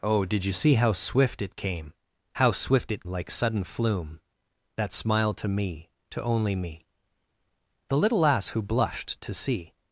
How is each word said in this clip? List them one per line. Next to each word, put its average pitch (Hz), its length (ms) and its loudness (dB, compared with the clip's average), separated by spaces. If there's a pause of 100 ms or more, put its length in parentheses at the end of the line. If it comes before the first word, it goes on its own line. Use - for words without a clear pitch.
Oh, 104 220 2
did 92 200 -2
you 95 80 0
see 151 220 4
how 113 180 4
swift - 500 0
it 95 120 -10
came. 82 380 -8 (400)
How 127 180 4
swift - 400 2
it - 160 -6
like 90 240 -6
sudden 110 320 0
flume, 90 560 -2 (580)
That 107 160 -2
smile 107 420 2
to - 120 -6
me, 98 420 -2 (220)
to - 120 -6
only 110 340 0
me. 85 300 -6 (1000)
The 139 100 0
little 208 220 2
lass 139 320 2
who 113 120 -2
blushed - 580 -2
to - 120 -6
see? 98 400 -2 (180)